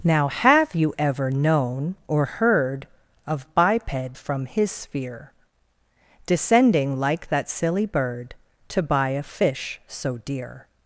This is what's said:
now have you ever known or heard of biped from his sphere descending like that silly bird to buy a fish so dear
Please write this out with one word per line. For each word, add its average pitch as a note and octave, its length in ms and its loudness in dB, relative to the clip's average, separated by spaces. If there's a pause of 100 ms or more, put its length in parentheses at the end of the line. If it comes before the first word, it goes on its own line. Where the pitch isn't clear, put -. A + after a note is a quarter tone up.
now D#3 260 2
have D4 460 4
you D#3+ 240 2
ever C#3 320 0
known C#3 680 0 (120)
or D3+ 180 2
heard C#3 640 0 (400)
of D3+ 260 -4
biped E3+ 640 0
from C3+ 300 -4
his G#3 260 -2
sphere B2 640 -10 (920)
descending F3 760 4
like C#3 300 -2
that C#3+ 200 -2
silly F3 360 -2
bird B2 500 -4 (340)
to F#3 140 0
buy C#3 260 0
a C#3 140 -4
fish - 640 -4
so B2+ 320 -6
dear B2+ 480 -10 (180)